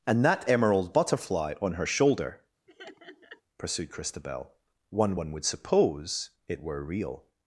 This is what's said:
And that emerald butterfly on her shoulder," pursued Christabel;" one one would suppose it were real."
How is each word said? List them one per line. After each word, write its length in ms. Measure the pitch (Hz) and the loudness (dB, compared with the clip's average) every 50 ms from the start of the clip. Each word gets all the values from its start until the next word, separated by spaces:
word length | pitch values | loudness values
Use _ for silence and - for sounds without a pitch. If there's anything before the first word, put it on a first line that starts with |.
| _ | _
And 180 | - 113 120 123 | 2 2 4 4
that 240 | 156 190 190 - - | 4 2 2 2 2
emerald 440 | 127 120 117 107 101 95 92 90 - | 4 4 6 4 4 4 2 2 2
butterfly 600 | 151 165 - 151 131 - - 95 85 78 76 76 - | 2 2 2 0 -2 -2 -4 -2 -2 -2 -4 -4 -2
on 120 | 101 95 85 | -2 -2 -2
her 120 | 85 82 | -2 -4
shoulder," 560 | - - - 143 143 127 - 78 62 - - _ _ _ _ _ _ _ _ - - - _ - - - _ _ _ - _ _ _ _ - | -2 2 4 4 4 4 2 -2 -8 -8 -12 _ _ _ _ _ _ _ _ -20 -20 -20 _ -20 -20 -20 _ _ _ -20 _ _ _ _ -12
pursued 320 | - 98 - - 85 78 | -10 -8 -6 -6 -8 -8
Christabel;" 640 | - - 78 - - 85 69 69 67 64 64 - _ _ _ _ _ _ _ _ | -10 -10 -10 -8 -10 -10 -10 -8 -8 -8 -10 -12 _ _ _ _ _ _ _ _
one 260 | - 104 107 101 95 | 2 2 2 2 2
one 180 | 82 80 78 | -2 -4 -4
would 120 | 76 78 - | -8 -6 -6
suppose 880 | - - - - - 185 196 180 101 76 71 76 - - - - - _ _ _ - | -6 -6 -6 -2 2 4 4 4 2 0 -4 -10 -8 -8 -8 -10 -12 _ _ _ -8
it 140 | 87 67 | -8 -8
were 200 | 73 82 73 71 | -6 -8 -6 -6
real." 420 | 71 76 87 104 92 69 65 67 _ _ _ _ _ | -6 -6 -6 -6 -6 -6 -10 -12 _ _ _ _ _